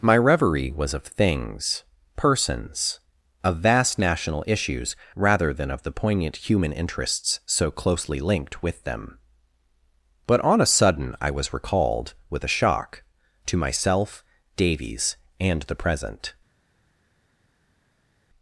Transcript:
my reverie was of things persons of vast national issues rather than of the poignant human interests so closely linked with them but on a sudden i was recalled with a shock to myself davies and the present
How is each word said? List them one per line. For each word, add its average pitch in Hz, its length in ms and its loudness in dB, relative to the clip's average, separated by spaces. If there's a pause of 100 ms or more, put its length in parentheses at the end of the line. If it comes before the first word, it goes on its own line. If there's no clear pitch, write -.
my 113 140 8
reverie 120 540 4
was 73 220 -2
of 71 100 -6
things 67 800 -2 (320)
persons - 840 -2 (420)
of 90 140 2
vast 113 420 4
national 82 480 0
issues 69 480 -2 (200)
rather 92 380 2
than 69 180 -4
of 67 120 -6
the 80 80 -6
poignant 92 460 -2
human 92 360 0
interests - 720 -4
so - 260 0
closely 85 480 -2
linked 80 420 -2
with 85 220 -6
them - 340 -10 (1120)
but 120 140 4
on 196 200 4
a 120 40 4
sudden 73 540 2
i 71 120 -2
was 69 200 -4
recalled 62 640 -2 (160)
with 69 140 -4
a - 40 -6
shock - 560 -2 (440)
to 92 100 0
myself 92 680 0 (320)
davies 69 600 -2 (220)
and 90 240 0
the - 120 -6
present 69 600 -4 (2000)